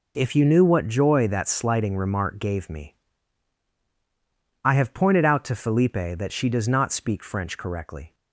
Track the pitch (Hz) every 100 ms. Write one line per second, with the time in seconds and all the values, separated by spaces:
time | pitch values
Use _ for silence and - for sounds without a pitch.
0 | _ - 131 147 143 165 180 170 110 117
1 | 143 147 110 98 - - 117 113 104 95
2 | 95 98 98 101 104 98 - 78 76 _
3 | _ _ _ _ _ _ _ _ _ _
4 | _ _ _ _ _ _ 135 135 127 -
5 | 190 190 151 147 - 117 117 110 127 95
6 | 87 87 98 - 127 120 110 131 131 -
7 | - 98 - 104 87 - 92 85 82 76
8 | 78 _ _